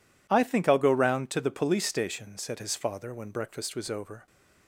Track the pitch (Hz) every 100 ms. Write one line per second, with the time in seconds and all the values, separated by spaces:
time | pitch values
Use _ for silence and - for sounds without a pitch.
0 | _ _ _ 208 247 233 165 139 139 127
1 | 127 131 131 156 135 - 147 196 - -
2 | 101 - 101 101 - 113 110 - 113 98
3 | 117 120 107 113 110 - - 123 107 104
4 | 104 110 _ _ _ _